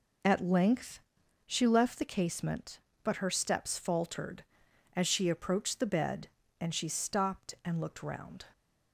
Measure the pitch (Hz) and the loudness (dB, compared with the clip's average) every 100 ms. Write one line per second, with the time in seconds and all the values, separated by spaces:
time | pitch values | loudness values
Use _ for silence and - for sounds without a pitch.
0 | _ _ 202 196 175 180 190 254 - - | _ _ 4 4 4 4 6 4 -2 -18
1 | _ _ _ _ _ - 247 226 247 - | _ _ _ _ _ 2 6 6 4 -2
2 | - - 170 - 156 156 - - _ _ | -4 -2 -2 -2 -4 -4 -8 -20 _ _
3 | - - 185 - - 185 - - - 170 | -4 -2 -2 -2 0 -2 -2 -6 -2 -2
4 | 170 - 156 - - _ _ _ _ - | -2 -6 -10 -12 -18 _ _ _ _ -2
5 | 175 - 180 160 - 185 - - 226 170 | 0 2 0 0 -2 -2 -2 -4 0 0
6 | 139 - - _ _ _ 170 - 160 - | 0 -4 -10 _ _ _ -6 -4 -4 -4
7 | - 208 190 185 - - 180 165 160 - | -2 -2 -2 -4 -14 -10 -4 -4 -4 -8
8 | 147 - - 185 - _ _ _ _ | -10 -10 -12 -16 -20 _ _ _ _